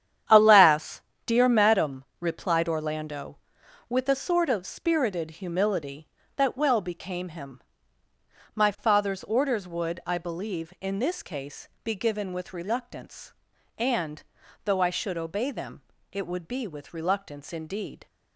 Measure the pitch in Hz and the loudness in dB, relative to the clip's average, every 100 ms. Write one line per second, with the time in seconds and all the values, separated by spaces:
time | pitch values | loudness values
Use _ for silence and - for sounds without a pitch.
0 | _ _ _ 220 214 208 170 151 - - | _ _ _ 8 10 10 10 6 -4 -16
1 | _ _ - 233 247 226 208 214 151 131 | _ _ 0 4 4 4 4 4 0 -4
2 | - _ 170 160 - 165 170 160 151 156 | -16 _ -4 -4 0 0 2 -2 -2 -4
3 | 151 147 143 143 _ _ - - _ 247 | -6 -8 -10 -14 _ _ -20 -20 _ -2
4 | 254 269 - 349 320 214 185 - 339 320 | 0 -2 0 0 2 -2 -4 -4 0 2
5 | 240 175 160 156 180 170 214 190 143 139 | 0 -2 -6 -6 -4 0 0 0 -6 -14
6 | - _ _ - 277 - 294 233 180 175 | -18 _ _ -2 0 2 0 2 -2 -8
7 | 185 180 180 160 139 143 _ _ _ _ | -8 -6 -6 -8 -12 -14 _ _ _ _
8 | _ _ _ _ - - 208 - 226 208 | _ _ _ _ -14 0 0 2 2 2
9 | 196 190 - 226 277 220 180 170 165 170 | 2 -6 0 0 2 -2 -2 -4 -2 -4
10 | - 175 170 170 220 170 165 - 190 196 | -4 -4 -4 -6 -4 -4 -6 -8 -4 -2
11 | 285 370 - 151 139 - - _ - 196 | -2 -4 -8 -8 -8 -14 -20 _ -8 -2
12 | 233 208 190 180 180 180 180 240 - 139 | -2 -2 -4 -6 -6 -8 -4 -4 -4 -14
13 | - - - _ _ _ _ - 247 226 | -14 -18 -20 _ _ _ _ -4 -2 -2
14 | 156 151 - _ - - - 190 180 - | -4 -10 -18 _ -20 -8 -2 2 0 0
15 | 202 170 165 202 269 202 123 147 _ _ | -4 -4 -4 -4 -4 -6 -10 -12 _ _
16 | _ 202 160 180 165 262 220 147 - 165 | _ -8 -4 -6 -6 -6 -6 -8 -10 -4
17 | 165 196 - 143 - 165 156 208 180 - | -2 -2 -4 -14 -10 -8 -6 -6 -8 -12
18 | - _ _ | -20 _ _